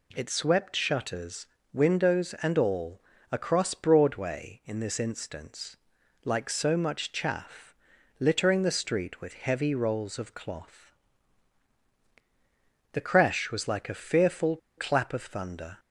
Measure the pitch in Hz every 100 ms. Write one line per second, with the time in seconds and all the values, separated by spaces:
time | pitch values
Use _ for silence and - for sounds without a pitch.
0 | _ - 123 - 151 170 - - - 135
1 | - 90 87 - - _ _ 123 156 180
2 | 180 180 175 - 160 165 110 92 82 92
3 | _ _ _ - - 170 185 - 160 156
4 | 143 113 90 73 - 98 - 107 110 -
5 | 113 110 - 76 78 - - - _ _
6 | _ _ 131 113 117 - 151 170 165 147
7 | - - 156 85 - - - _ _ _
8 | _ _ 135 160 185 190 185 - - 107
9 | 90 - 92 - - 127 147 135 113 110
10 | 104 - 110 - - 85 - - - _
11 | _ _ _ _ _ _ _ _ _ _
12 | _ _ _ _ _ _ _ _ _ -
13 | - 185 135 - - 110 - 101 - 104
14 | - 160 180 - 160 160 _ _ - 139
15 | 123 123 - 104 92 87 82 95 _